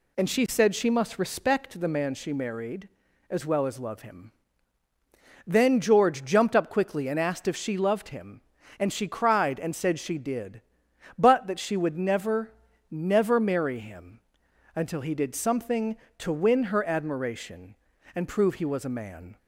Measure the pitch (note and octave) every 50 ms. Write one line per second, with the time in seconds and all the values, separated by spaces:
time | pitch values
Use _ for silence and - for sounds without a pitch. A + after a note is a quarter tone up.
0 | _ _ _ - F#3+ F#3 - C4 B3+ - - - A3 G#3 F#3+ - - A#3 A#3 A#3
1 | G#3+ - - - F3+ - - - - B3+ C4+ C4+ C4+ - - F3+ E3+ E3+ D#3 D3
2 | C#3+ C#3 C3 - - D#3+ D3 C3+ C3 A#2+ A2+ A2+ A#2 A2+ C#3+ G3 F#3+ - _ _
3 | _ _ _ _ _ _ F#3+ F3 - D3+ D#3+ D3 C3+ C3+ A#2+ B2 B2+ A2+ G#2+ -
4 | - - F2+ F2+ F#2 A2 _ _ _ _ _ _ _ _ _ _ _ _ _ _
5 | _ _ _ _ _ - - - - - F3 G#3+ B3 C4 C4 A#3 D#3 G#3 A3 G#3
6 | G3+ F3 D3 C3 C3+ C3 F3 G#3 A#3 A3+ - - - - - G#3+ F#3+ - - D3+
7 | C#3 C3 C#3+ D#3+ E3 F3 F3 - - G3 E3 - - A3+ G3+ F#3 F#3+ G3 G#3+ G3
8 | - - C#3 A2 F2 G2+ G#2 - _ _ _ _ _ - - - G3 G3+ - -
9 | G#3+ F3 - - A#3 A3+ A3 G#3 F3+ C#3 C3+ - - E3 D#3 - - F#3 E3+ D3
10 | - - E3+ D3+ A#2+ C#3 C3 A#2+ G#2 F#2+ G#2 A#2 _ _ _ _ _ _ _ _
11 | - - - - E3+ B3 C4 - B3+ F#3 F#3 - - - G#3+ F#3+ F3 E3 D3+ E3+
12 | F#3 F#3+ G3 G3+ F#3+ A3 A3 A3 A3 A3 - _ _ _ _ _ _ _ D#3+ D#3
13 | E3 F3+ G3 G#3+ A3 G#3+ A#3+ A#3 A3 G3+ F#3 F3 D#3+ C#3 B2+ A#2 G2+ G#2+ G#2 F2
14 | E2+ F2 G#2+ - _ _ _ _ _ _ _ _ _ _ _ D#3+ E3+ - E3+ D3+
15 | B2+ D#3 D#3 C#3+ C#3+ C3 B2+ - - A3+ A#3+ B3 A#3 - A#3+ A3+ A3 A3 A3 -
16 | - _ _ _ - F3+ D#3 D3+ F3 A3 B3 C4 B3 F#3 G#3 G#3 G3+ E3+ D#3+ D#3+
17 | D3+ D#3 C#3+ C3 C3 B2 A2+ - - - F2+ F2 F2+ F#2 G#2 _ _ _ _ _
18 | _ - - F3+ F3+ - - G#3+ G3+ F#3+ - - E3+ C#3+ C#3+ C3 - C3 B2 A#2+
19 | G#2+ G2 F2+ D#2+ F2 F2+ G#2+ _ _